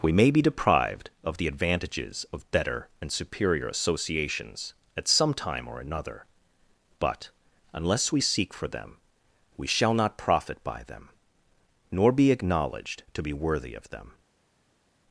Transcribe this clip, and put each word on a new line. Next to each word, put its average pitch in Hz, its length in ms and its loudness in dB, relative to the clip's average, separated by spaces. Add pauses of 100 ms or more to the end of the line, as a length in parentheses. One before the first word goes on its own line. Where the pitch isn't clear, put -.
We 80 100 2
may 107 200 6
be 151 100 4
deprived 73 680 2 (140)
of 80 140 -4
the 80 100 -2
advantages 73 840 -2
of - 200 -12
better 65 360 -2 (140)
and 73 100 -8
superior 82 560 0
associations 78 1040 -4 (220)
at - 140 -4
some 156 240 4
time 62 340 -6
or 60 120 -10
another, 69 460 -8 (760)
but, - 320 -2 (420)
unless 92 400 0
we 147 80 2
seek - 320 0
for - 160 -8
them, 52 300 -12 (580)
we 69 100 -8
shall 113 280 2
not 110 240 0
profit - 440 0
by 58 220 -8
them, - 260 -16 (800)
nor 101 220 6
be 139 180 6
acknowledged 85 760 -2 (100)
to - 80 -6
be 76 100 -4
worthy 71 420 -2
of 52 140 -16
them. - 280 -14 (960)